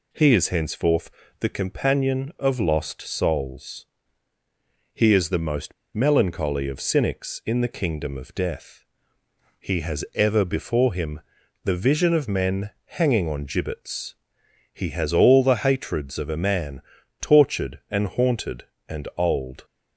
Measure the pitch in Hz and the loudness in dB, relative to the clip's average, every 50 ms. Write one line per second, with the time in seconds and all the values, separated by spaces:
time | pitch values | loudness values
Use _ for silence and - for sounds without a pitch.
0 | _ _ _ - 151 147 127 95 - - 92 85 78 76 - - - 85 82 82 | _ _ _ 4 6 6 6 4 2 0 0 -2 -2 -2 -4 0 2 2 2 2
1 | - - _ - - _ _ _ - 107 _ - 95 95 - - - 135 139 143 | 0 -6 _ -20 -20 _ _ _ -4 -4 _ -2 -6 -4 -6 -4 -2 0 0 2
2 | 135 131 131 131 135 139 - - 135 139 135 127 101 80 78 78 - - - - | 0 0 -2 -2 -4 -8 -10 -2 -2 0 0 2 2 2 2 2 0 -4 -14 -14
3 | - - - - 92 82 80 73 69 65 65 64 - - - - - _ _ _ | -12 -12 -4 0 0 2 2 0 -2 -6 -10 -14 -16 -16 -18 -18 -18 _ _ _
4 | _ _ _ _ _ _ _ _ _ _ _ _ _ _ _ _ _ _ _ - | _ _ _ _ _ _ _ _ _ _ _ _ _ _ _ _ _ _ _ 2
5 | 117 110 104 95 85 80 92 85 82 80 73 73 - - _ _ _ _ _ 104 | 4 6 6 4 4 2 -2 -2 -2 -2 -4 -4 -6 -10 _ _ _ _ _ -2
6 | 123 147 147 135 104 92 - - 80 73 71 71 69 67 67 67 - - - 147 | 0 2 4 2 2 0 -2 -2 -4 -2 -2 -2 -4 -4 -6 -6 -6 0 0 0
7 | 123 85 69 _ - - - - _ 110 117 123 120 120 - - 95 82 80 76 | 0 0 -2 _ -12 -14 -14 -10 _ -4 -2 -2 -2 -4 -4 -6 -4 -4 -4 -4
8 | 76 69 69 67 65 - - - 92 90 76 - - - - _ _ _ _ _ | -6 -6 -6 -8 -10 -8 -4 -4 -2 -2 -4 -8 -12 -20 -20 _ _ _ _ _
9 | _ _ _ _ _ _ _ _ _ _ _ _ _ - 98 85 76 85 78 73 | _ _ _ _ _ _ _ _ _ _ _ _ _ -4 -2 -2 -2 -4 -4 -6
10 | - - _ - 104 107 104 110 98 87 98 - - - 117 120 131 123 90 90 | -6 -6 _ 0 0 2 2 2 0 0 -2 -6 -4 -2 0 0 2 0 0 -2
11 | 82 78 76 73 _ _ _ _ _ _ _ _ _ 101 90 90 95 131 147 151 | -4 -4 -6 -10 _ _ _ _ _ _ _ _ _ -2 -2 0 2 0 2 2
12 | 175 170 170 160 139 107 98 95 95 95 95 95 101 104 _ _ _ _ - - | 2 0 0 0 -2 -2 -2 0 0 0 0 -2 -4 -6 _ _ _ _ -4 0
13 | 170 151 123 104 87 80 76 71 71 69 - 92 73 69 - _ _ - - - | 0 2 2 2 0 0 -2 -4 -6 -4 -4 -4 -4 -4 -8 _ _ -12 -12 -12
14 | - - - _ _ _ _ _ _ _ _ _ _ _ _ - 98 82 73 87 | -12 -14 -16 _ _ _ _ _ _ _ _ _ _ _ _ -6 -6 -6 -4 -4
15 | 80 76 82 85 101 120 135 135 123 131 123 110 - 135 139 127 - - 90 78 | -2 0 4 6 6 8 8 6 6 2 0 2 2 0 0 0 -2 -6 -4 -4
16 | 71 69 - - 73 73 78 78 90 101 101 90 78 71 67 65 _ _ - _ | -4 -6 -6 -6 -6 -4 -4 -2 0 0 0 -2 -4 -6 -10 -12 _ _ -20 _
17 | _ _ _ _ - - 151 151 139 - - - 76 65 - - _ _ 104 101 | _ _ _ _ 2 6 6 6 6 4 0 -6 -6 -6 -6 -14 _ _ -2 -2
18 | 104 95 - - 127 127 120 - - - 62 62 - _ _ _ _ - 80 76 | -2 -2 0 0 0 0 0 -2 -4 -8 -8 -10 -14 _ _ _ _ -8 -8 -8
19 | 71 - _ - 87 87 80 69 65 64 67 - - _ _ _ _ _ _ | -8 -8 _ 0 0 2 0 0 -2 -8 -14 -16 -20 _ _ _ _ _ _